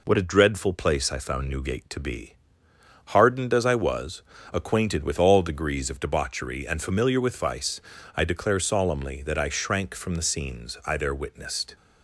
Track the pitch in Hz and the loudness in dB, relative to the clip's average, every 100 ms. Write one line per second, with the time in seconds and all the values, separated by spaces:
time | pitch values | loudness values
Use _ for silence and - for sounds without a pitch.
0 | - 107 90 95 104 104 101 85 87 71 | 2 2 4 6 6 6 -4 0 0 2
1 | - 67 - 67 67 67 65 65 - - | -2 -4 -6 -6 -4 -4 -4 -8 -8 -8
2 | 69 58 55 _ _ _ _ _ - - | -6 -8 -12 _ _ _ _ _ -20 -20
3 | - 101 120 127 123 120 123 120 80 60 | 2 6 6 4 0 2 2 2 2 -2
4 | 67 - _ - - 90 - 113 110 82 | -6 -12 _ -20 -6 -6 0 2 2 0
5 | 71 - 90 98 85 71 76 69 67 67 | -2 4 8 8 6 -4 -2 -2 -4 -6
6 | 73 78 69 - 64 65 71 82 - 95 | -2 -2 -2 -8 -8 -8 -6 -6 -2 0
7 | 127 127 123 - 73 64 - - - - | 2 2 -2 -2 -4 -4 -6 -8 -14 -20
8 | - - 82 87 107 95 - 104 92 71 | -10 -4 -2 -2 0 0 0 0 0 0
9 | 67 67 71 78 73 - - 98 92 - | -6 -8 -4 -2 -2 -4 -2 -2 -4 -8
10 | - 82 - - 67 60 60 - - 78 | -6 -4 -2 -4 -6 -10 -12 -12 -6 -2
11 | 71 69 71 - - - - - _ _ | -2 -4 -8 -10 -10 -8 -8 -12 _ _